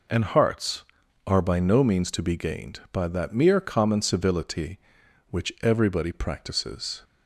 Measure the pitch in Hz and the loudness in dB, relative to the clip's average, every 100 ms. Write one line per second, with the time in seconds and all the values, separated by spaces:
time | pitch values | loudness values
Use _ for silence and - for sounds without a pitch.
0 | _ 117 104 156 131 - - - _ _ | _ -2 2 4 2 0 -8 -8 _ _
1 | _ _ - 95 90 87 90 117 131 92 | _ _ 2 2 4 2 4 4 4 2
2 | 90 - 87 85 82 82 52 - - 98 | 0 -2 -4 -4 -4 -8 -12 -16 -8 -6
3 | 87 90 80 113 170 196 - - 107 107 | -4 -4 -4 2 4 4 0 0 2 2
4 | - 95 95 87 - - 78 95 _ _ | 0 0 2 0 -4 -6 -8 -10 _ _
5 | _ _ _ 90 - - 117 113 107 87 | _ _ _ -6 -6 -2 0 2 2 2
6 | 82 - - 73 - - - - - - | -4 -4 -6 -6 -6 -6 -6 -10 -10 -10
7 | _ _ | _ _